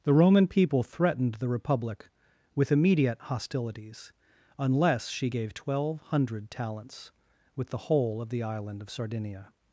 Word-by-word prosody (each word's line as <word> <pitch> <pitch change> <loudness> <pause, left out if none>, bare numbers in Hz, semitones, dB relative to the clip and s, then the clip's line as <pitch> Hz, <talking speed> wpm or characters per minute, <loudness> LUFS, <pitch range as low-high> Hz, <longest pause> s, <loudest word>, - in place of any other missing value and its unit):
The 145 - +4
Roman 190 +5 +8
people 170 -8 +3
threatened 130 -4 0
the 125 +3 -4
Republic 120 -2 -3 0.5
with 140 +1 +1
immediate 145 -5 +4
hostilities 115 -4 -7 0.5
unless 135 +1 +2
she 130 - -2
gave 115 -3 -4
twelve 145 +2 -3
hundred 115 -8 -2
talents 115 0 -9 0.5
with 130 -2 -5
the - - -8
whole 120 -8 +2
of 115 - -9
the 120 -1 -3
island 105 -2 -7
of 105 - -14
Sardinia. 105 -4 -8
125 Hz, 140 wpm, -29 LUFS, 110-145 Hz, 0.5 s, Roman